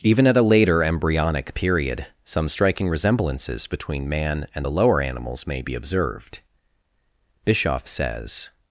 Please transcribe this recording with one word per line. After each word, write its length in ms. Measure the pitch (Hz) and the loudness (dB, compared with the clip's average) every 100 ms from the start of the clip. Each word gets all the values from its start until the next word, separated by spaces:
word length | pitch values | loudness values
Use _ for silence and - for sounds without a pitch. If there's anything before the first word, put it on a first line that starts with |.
Even 220 | 110 110 | 4 4
at 120 | 135 123 | 6 6
a 40 | |
later 420 | 110 110 95 85 | 6 6 6 4
embryonic 680 | 80 82 80 78 80 76 - | 2 0 0 2 0 -2 -6
period, 540 | - 92 87 67 60 - _ | -4 0 0 -2 -6 -10 _
some 260 | - - 78 | -4 -2 -2
striking 400 | - 98 - 92 | 2 0 2 -2
resemblances 760 | 82 104 117 82 65 - 58 - | 0 2 2 0 -2 -4 -4 -4
between 420 | - - 71 69 | -4 -6 -6 -4
man 380 | 76 76 76 - | -2 -2 -4 -6
and 100 | 78 | -6
the 100 | 71 | -4
lower 300 | 78 123 73 | 2 2 2
animals 460 | 69 62 60 62 - | -2 -6 -8 -6 -6
may 160 | 67 | -6
be 100 | 65 | -6
observed. 680 | 60 57 95 73 50 - - _ _ _ _ _ _ _ _ _ _ | -8 -4 -2 -2 -6 -14 -18 _ _ _ _ _ _ _ _ _ _
Bischoff 420 | - 110 - 65 - | 0 0 0 -4 -2
says 640 | - 65 57 55 - - _ _ | -2 -2 -4 -4 -2 -4 _ _